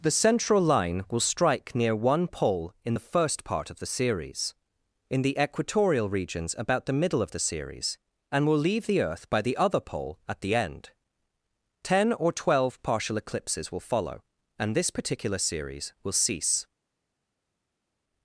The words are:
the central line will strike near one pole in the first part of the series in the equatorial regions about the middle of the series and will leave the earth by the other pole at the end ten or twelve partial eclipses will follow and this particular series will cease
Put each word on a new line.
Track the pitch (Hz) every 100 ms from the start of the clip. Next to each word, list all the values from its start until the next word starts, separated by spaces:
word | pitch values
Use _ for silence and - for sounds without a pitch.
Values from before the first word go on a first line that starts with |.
the | 156
central | - 220 233 - 208
line | 165 131 87 90 101
will | 117
strike | - - 165 131 -
near | 123 117
one | 110 120 151 175
pole | - 135 90 82 _
in | 120
the | 113
first | - 175 160 -
part | - 85 78
of | -
the |
series | - - 127 95 67 - 151 - _ _ _ _ _
in | 131
the | 131 139
equatorial | 143 - - 220 202 135 104
regions | 98 90 85 82 -
about | 117 127
the | - 135
middle | 175 143
of | 95
the | 85
series | - 80 69 64 - - _ _ _
and | 143 147
will | 156
leave | 156 220
the | - 190
earth | 87 80 -
by | 110
the | 113 -
other | 196 151
pole | - 78 69 76
at | - 101
the | 95
end | 90 92 67 - _ _ _ _ _ _ _ _ _
ten | - 190 220
or | 233 165
twelve | - - 139 131 -
partial | - 110 - 107
eclipses | - - - - 78
will | 90
follow | - 117 80 64 _ _ _ -
and | 107
this | 110 180
particular | - - 135 113 95
series | - 80 69 69 - _
will | 98
cease | - - 87 - - - _ _ _ _ _ _ _ _ _ _ _ _ _ _ _